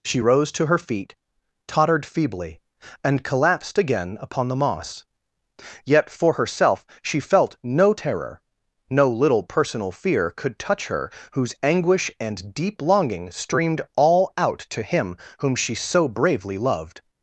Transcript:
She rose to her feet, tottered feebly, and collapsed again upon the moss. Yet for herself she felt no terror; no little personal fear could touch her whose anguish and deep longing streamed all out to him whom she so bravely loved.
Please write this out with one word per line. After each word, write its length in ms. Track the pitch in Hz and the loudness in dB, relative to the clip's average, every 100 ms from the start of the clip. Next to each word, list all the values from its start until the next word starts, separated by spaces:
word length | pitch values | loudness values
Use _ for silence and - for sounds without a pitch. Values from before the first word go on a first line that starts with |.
She 160 | - 131 | -2 0
rose 360 | 117 135 147 | 4 4 2
to 140 | - 156 | -2 0
her 120 | 170 | 0
feet, 380 | - 107 98 - _ _ _ _ - | 0 -8 -8 -20 _ _ _ _ -4
tottered 380 | - 156 160 | 2 2 2
feebly, 560 | - - 147 92 82 80 _ _ - - | -2 -2 -2 -4 -10 -12 _ _ -20 -4
and 220 | 139 139 | 0 0
collapsed 520 | - 131 156 175 - - | 0 2 2 2 -2 -2
again 400 | 165 107 90 104 | 0 -2 -2 -8
upon 260 | - - 127 | -8 -4 -2
the 80 | |
moss. 480 | 131 143 82 - - _ _ _ _ _ _ - - | 0 -2 -2 -8 -16 _ _ _ _ _ _ -20 -14
Yet 260 | - 147 - | 2 2 2
for 260 | - 165 | 0 0
herself 520 | 147 120 - 160 98 _ - | 2 -4 2 2 2 _ -14
she 160 | - 151 | -6 -6
felt 380 | - 190 127 - | 2 2 2 -4
no 280 | 120 139 202 | -4 2 4
terror; 480 | 214 151 95 60 - _ _ _ _ _ | 2 -4 -6 -6 -14 _ _ _ _ _
no 220 | 135 135 | 2 2
little 320 | 117 147 113 | 4 4 2
personal 480 | 90 - 147 117 95 | 0 -2 -2 -4 -6
fear 400 | - 196 127 85 | -4 -2 0 0
could 260 | - 139 110 | -4 -8 -8
touch 300 | - - - | -4 -4 -2
her 240 | 82 65 - - | -6 -6 -12 -8
whose 240 | 135 123 - | -4 -4 -2
anguish 500 | 139 175 175 185 - - | 0 2 2 0 -2 -6
and 340 | 110 101 98 | -6 -6 -10
deep 260 | 139 185 208 | -6 -6 -4
longing 520 | 147 202 147 90 90 | 0 2 2 -4 -10
streamed 480 | - - 165 165 156 - - | -12 -4 -2 0 -2 -4 2
all 360 | 151 180 190 - | 4 4 2 0
out 240 | 147 - - | -2 -2 -10
to 140 | - | -10
him 340 | 107 175 98 87 - - | -2 -2 -2 -8 -18 -4
whom 180 | 139 127 | -2 -2
she 180 | - | -4
so 320 | 117 - 180 156 | -6 -2 0 0
bravely 500 | 104 160 135 98 98 | 0 0 0 -4 -4
loved. 440 | 127 87 80 - _ _ | -2 -4 -6 -18 _ _